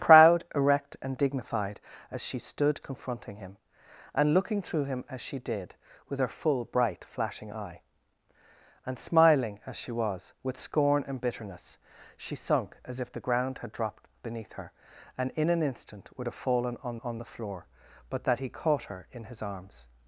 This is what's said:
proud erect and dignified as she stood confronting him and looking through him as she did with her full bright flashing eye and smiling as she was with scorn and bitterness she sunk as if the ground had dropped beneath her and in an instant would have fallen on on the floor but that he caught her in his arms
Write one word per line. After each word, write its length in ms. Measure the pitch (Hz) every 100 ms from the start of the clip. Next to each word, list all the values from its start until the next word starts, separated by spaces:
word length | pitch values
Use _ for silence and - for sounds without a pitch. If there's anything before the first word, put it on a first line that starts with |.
proud 440 | - 156 160 170 -
erect 420 | - 139 143 - -
and 160 | 135
dignified 640 | 131 139 135 - 113 101 104 - - -
as 160 | 131
she 140 | - 127
stood 420 | - - 147 143
confronting 540 | - 131 - 120 -
him 220 | 101 95 98 _ _ - - -
and 180 | - 151
looking 260 | 165 190 202
through 260 | - 160
him 200 | 139 127 -
as 100 | 131
she 160 | - 135
did 380 | - 107 90 - _ - _
with 100 | 135
her 80 | 123
full 380 | - 160 135
bright 380 | 117 123 117 92
flashing 500 | - - 110 - 107
eye 280 | 104 98 - _ _ _ _ _ _ - - - _
and 140 | - 127
smiling 600 | - 165 165 147 117 101 -
as 80 |
she 160 | 110 -
was 420 | 117 110 92 - _
with 160 | 131 -
scorn 460 | - 156 143 147
and 140 | 139 131
bitterness 600 | 123 - 107 90 - - _ - - -
she 200 | - 147
sunk 400 | - 143 101 -
as 160 | - 127
if 100 | 123
the 160 | 117 127
ground 320 | 123 127 131
had 140 | 120
dropped 340 | - 110 - _ _
beneath 300 | 117 117 107
her 180 | - 85 _ - - - -
and 160 | 127
in 140 | - 156
an 140 | 170
instant 540 | 151 120 - 101 - -
would 100 | 117
have 180 | -
fallen 320 | - 123 123 120
on 180 | 127 117
on 180 | 123 117
the 120 | 117
floor 360 | - 107 92 - _ - - -
but 160 | 131
that 160 | - 120
he 80 | 131
caught 420 | - 160 143 -
her 160 | 95 -
in 100 | 120
his 180 | 107 120
arms 460 | 104 98 98 - - _